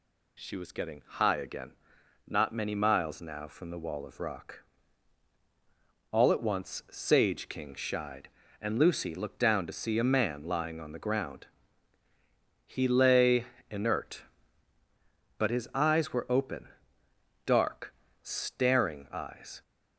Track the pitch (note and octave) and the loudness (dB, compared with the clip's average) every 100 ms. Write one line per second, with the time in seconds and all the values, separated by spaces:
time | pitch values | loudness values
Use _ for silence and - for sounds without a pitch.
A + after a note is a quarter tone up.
0 | _ _ _ - - G2 F2+ - E2+ D2 | _ _ _ -16 -8 -8 -6 -6 -6 -8
1 | - - G#2+ D#2 C2+ C#2+ B1+ _ _ _ | -14 0 2 2 -2 -8 -10 _ _ _
2 | _ _ - G2+ G#2+ A2+ G#2 G2+ G#2+ G2+ | _ _ -2 0 0 0 -2 2 4 4
3 | D#2+ D2+ E2 D2+ D2 - E2+ E2+ D#2+ D2 | 0 -6 -10 -10 -12 -10 -8 -6 -6 -6
4 | C#2+ - E2 C2+ - - _ _ _ _ | -8 -6 -6 -6 -14 -20 _ _ _ _
5 | _ _ _ _ _ _ _ _ _ _ | _ _ _ _ _ _ _ _ _ _
6 | _ A2 C3 E3+ A2+ F#2+ - - - - | _ 4 4 4 0 -2 -4 -12 -14 -12
7 | - C#3+ G#2+ E2 - F2+ C#2+ C#2 - F#2 | 2 4 4 0 -8 -10 -10 -10 -6 -6
8 | D2 C2+ - _ _ _ G#2+ A2 E3 - | -6 -12 -16 _ _ _ -4 4 4 4
9 | F2+ D#2+ G2+ _ A#2 G#2 E2 - A#2 A2 | -4 -4 -8 _ 2 2 -2 -6 -2 0
10 | B2 C3+ G2 D2 D#2 F2 E2 D#2+ D#2 D#2+ | 2 2 0 -2 -4 -4 -4 -8 -10 -6
11 | G#2 G#2+ D#2 C2+ - _ _ _ _ _ | -2 -2 -4 -10 -20 _ _ _ _ _
12 | _ _ _ _ _ _ _ - C3 B2 | _ _ _ _ _ _ _ -2 2 4
13 | C3 B2+ B2 B2 A2+ - _ G#2 A2+ F2 | 6 6 6 4 0 -18 _ -4 0 0
14 | - - - _ _ _ _ _ _ _ | -2 -16 -18 _ _ _ _ _ _ _
15 | _ _ _ _ G#2 A#2+ A2 C3 D3+ D#3 | _ _ _ _ 0 0 -2 0 2 2
16 | D#3 B2+ - B2+ C3+ D2+ - - _ _ | 0 -4 2 0 0 -10 -10 -20 _ _
17 | _ _ _ _ - B2 F2+ - - _ | _ _ _ _ 2 4 4 -4 -16 _
18 | _ _ - - - - B2 C3 F#2 D2 | _ _ -12 -8 -10 0 4 4 2 -2
19 | C#2+ E2+ C#2+ - - - _ _ _ | -10 -8 -8 -12 -18 -20 _ _ _